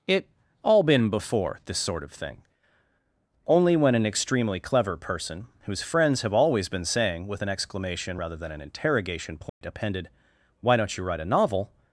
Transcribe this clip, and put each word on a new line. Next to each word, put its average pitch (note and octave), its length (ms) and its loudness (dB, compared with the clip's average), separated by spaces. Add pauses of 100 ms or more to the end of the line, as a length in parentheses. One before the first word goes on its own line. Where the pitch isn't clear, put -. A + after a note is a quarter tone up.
It F#3+ 220 0 (340)
"all G#3+ 180 6
been C3+ 300 4
before, G2 540 -2
this F#2+ 120 -6
sort E2+ 260 -4
of C#2+ 80 -14
thing"; - 300 -10 (1040)
only F3 300 6
when C#3+ 180 6
an A2+ 140 4
extremely G#2+ 520 0
clever G2+ 380 0
person, F2 500 -8 (180)
whose G2+ 180 -6
friends D#3 400 2
have G2+ 100 -2
always A#2 360 4
been F2+ 160 -4
saying, F#2 420 -2
with G2+ 160 -6
an G2 60 -2
exclamation F#2+ 680 -6
rather E2 220 -6
than D#2+ 160 -10
an D2+ 80 -12
interrogation F2 760 -2
point - 300 -16
appended, F#2 420 -6 (520)
"Why A#2+ 160 4
don't G#2+ 200 -2
you F2+ 60 -8
write F2 160 -4
a D#2 60 -8
novel!" G#2+ 480 0 (200)